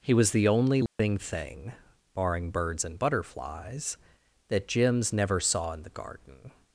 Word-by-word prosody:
He 125 - +3
was 115 -4 +6
the 105 -2 +4
only 130 +5 +4
living 110 -4 0
thing, 95 -2 -8 0.4
barring 85 -2 -2
birds 85 -1 -2
and 85 0 -10
butterflies, 135 +9 -4 0.5
that - - -2
Jims 120 -2 +2
never 100 -3 +1
saw 85 -2 +2
in 80 -1 -12
the - - -16
garden. 65 -1 -15
100 Hz, 150 wpm, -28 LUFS, 85-115 Hz, 0.5 s, was